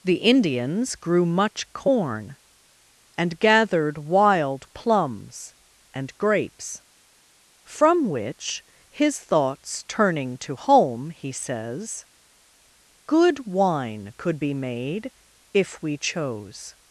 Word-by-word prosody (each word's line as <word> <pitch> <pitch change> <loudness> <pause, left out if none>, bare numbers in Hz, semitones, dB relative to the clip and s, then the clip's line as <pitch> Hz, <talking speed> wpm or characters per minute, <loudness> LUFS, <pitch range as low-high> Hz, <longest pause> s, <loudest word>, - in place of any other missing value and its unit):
The 185 -2 +3
Indians 200 - +2
grew 175 +1 +1
much 195 +5 -1
corn, 135 - -1 0.8
and 170 0 -2
gathered 200 -9 +4
wild 155 -5 +3
plums 160 - -2 0.4
and 135 0 -9
"grapes, 210 0 -2 0.8
from 315 -1 +3
which," - - -6 0.3
his 295 -1 0
thoughts 135 -1 -1
turning 150 - 0
to 145 - -8
home, 155 - +3
he 140 -4 -11
says, 125 - -7 1.0
"good 315 -3 +3
wine 140 - -1
could 165 -4 -4
be 145 -1 -2
made 135 - -6 0.4
if 195 -3 0
we 150 -2 -4
chose." 120 - -6
165 Hz, 100 wpm, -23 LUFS, 135-215 Hz, 1.0 s, gathered